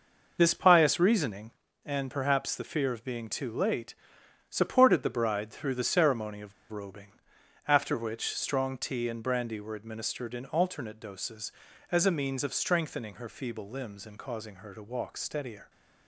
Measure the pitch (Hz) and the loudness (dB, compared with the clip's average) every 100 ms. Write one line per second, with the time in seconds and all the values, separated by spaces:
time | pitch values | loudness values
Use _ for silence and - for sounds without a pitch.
0 | _ _ _ - 170 - 185 175 151 - | _ _ _ 2 2 6 8 10 8 6
1 | 185 226 135 98 110 _ _ _ 160 143 | 4 4 0 -4 -12 _ _ _ -4 -4
2 | 135 143 135 139 - - - 156 135 117 | -2 -2 2 2 0 -8 -4 0 0 -2
3 | 131 120 110 - 127 117 208 135 113 - | -4 -6 -6 -6 -4 -2 0 -2 -6 -18
4 | _ - - _ _ - 170 - 254 165 | _ -20 -20 _ _ -2 2 8 8 8
5 | 127 120 113 104 110 - 143 127 120 - | 2 0 0 0 -4 -6 -2 0 2 4
6 | 156 120 107 104 104 _ _ 107 98 101 | 4 2 -4 -8 -12 _ _ -8 -8 -12
7 | 101 _ _ _ _ _ - 147 - 123 | -18 _ _ _ _ _ 2 2 4 -4
8 | 113 113 - - - 135 131 131 - 127 | -4 -6 -6 -6 -2 0 0 -4 -4 -2
9 | 120 117 120 123 120 107 104 107 110 110 | -2 -2 -2 -2 -2 -6 -6 -8 -8 -6
10 | 113 - 120 120 135 156 175 - 113 107 | -6 -6 -6 -8 -2 0 0 -2 -8 -8
11 | 110 95 - 110 - - - - - 175 | -10 -8 -10 -10 -14 -14 -20 -20 0 2
12 | 185 160 135 135 139 - - 170 160 139 | 2 2 -2 -2 -2 -4 0 0 0 -6
13 | 107 98 120 - 123 117 101 131 117 101 | -8 -8 -12 -6 -6 -6 -8 -8 -8 -10
14 | 110 104 - 113 107 95 101 98 104 123 | -14 -12 -6 -6 -8 -14 -14 -12 -6 -4
15 | 98 - - 147 131 104 - _ _ _ | -4 -6 -6 -6 -6 -12 -18 _ _ _